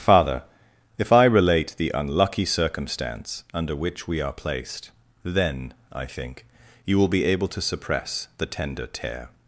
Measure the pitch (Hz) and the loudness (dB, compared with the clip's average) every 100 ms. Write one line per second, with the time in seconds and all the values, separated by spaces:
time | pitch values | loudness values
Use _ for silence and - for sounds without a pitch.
0 | - 95 71 65 - _ _ _ _ - | 8 6 6 -4 -8 _ _ _ _ -6
1 | 107 120 123 107 90 82 76 - 80 69 | 4 6 8 6 6 4 0 -2 -2 -2
2 | 71 80 98 - 92 - 80 - 69 - | -2 2 2 2 -2 0 -2 -2 -8 -6
3 | 64 57 - - _ 85 80 73 87 - | -8 -8 -12 -14 _ -6 -4 -4 -4 -6
4 | - 78 69 - 78 67 - - - _ | -6 -4 -4 -6 -6 -6 -8 -14 -16 _
5 | _ _ 87 92 85 65 64 - _ 67 | _ _ -4 -2 0 -4 -10 -16 _ -12
6 | 65 - 64 65 - _ - _ - 98 | -10 -10 -12 -14 -20 _ -20 _ 0 4
7 | 98 95 85 92 95 - - 82 - 76 | 4 4 2 0 -2 -4 -6 -6 -4 -4
8 | - - - - - - 73 64 58 - | -4 -12 -12 -10 -8 -6 -8 -8 -10 -8
9 | 58 60 62 _ | -8 -10 -14 _